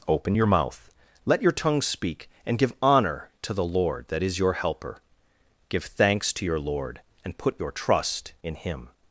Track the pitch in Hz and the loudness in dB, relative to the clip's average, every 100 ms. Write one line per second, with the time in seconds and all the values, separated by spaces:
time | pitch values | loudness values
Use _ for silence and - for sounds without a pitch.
0 | - 78 - 107 110 92 67 - - _ | 0 0 2 2 4 4 2 -6 -20 _
1 | _ _ - 170 175 165 160 147 - - | _ _ 0 2 2 2 0 0 -2 -2
2 | 90 78 - _ - 113 127 - 135 135 | -4 -6 -14 _ -4 0 0 2 4 4
3 | 95 71 - _ - 98 87 92 87 64 | 4 -4 -12 _ -6 -2 0 2 0 -2
4 | - 80 95 90 92 87 85 78 64 - | -4 -2 -2 2 0 2 -2 -4 -10 -14
5 | _ _ _ _ _ _ _ 92 - - | _ _ _ _ _ _ _ -6 -6 2
6 | 104 104 - - 92 80 71 101 131 - | 4 4 -2 -4 -2 -2 -2 -4 -6 -12
7 | _ _ - - 135 - 73 - - 90 | _ _ -14 -4 -4 -4 -8 -6 2 2
8 | - - - - 82 78 - 76 62 _ | 2 -8 -12 -10 -10 -6 -6 -8 -12 _
9 | _ | _